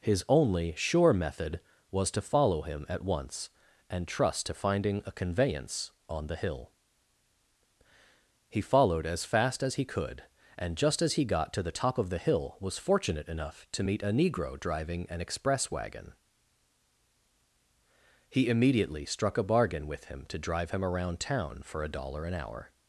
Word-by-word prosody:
His 100 -4 +2
only 90 - +5
sure 170 0 +6
method 90 -6 -3 0.3
was 95 -2 +1
to 105 - -2
follow 140 - +4
him 75 -1 -8
at - - -4
once, - - -4 0.4
and 90 -2 -5
trust - - +1
to - - -4
finding 100 0 0
a 95 - -8
conveyance 90 -3 -1 0.2
on 80 -2 -6
the 85 - -5
hill. - - -6 1.8
He - - -1
followed 80 -1 +5
as 85 +2 -2
fast 130 +4 +2
as 130 -1 0
he 140 - 0
could, - - -5 0.3
and 85 -2 -5
just 150 - +3
as 165 -3 +4
he 155 - +2
got 80 - -1
to - - -1
the - - -4
top 125 +1 0
of 90 - +1
the 90 - -2
hill - - 0
was 95 -2 -4
fortunate 175 - +1
enough 80 -3 -8
to - - -1
meet 100 +2 0
a 100 +1 0
negro 145 - +1
driving 85 +4 -4
an 85 +1 -7
express 135 +9 0
wagon. - - -8 2.2
He 130 -2 +3
immediately 115 - +4
struck - - -1
a - - +4
bargain 110 -10 +3
with 75 -1 -9
him 70 +1 -12
to - - -5
drive 85 +2 -3
him 95 0 -2
around 90 -1 -2
town - - -3
for 75 -1 -6
a 75 - -4
dollar 70 +2 -7
an 85 +2 -5
hour. 90 - -8
90 Hz, 170 wpm, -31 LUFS, 80-115 Hz, 2.2 s, sure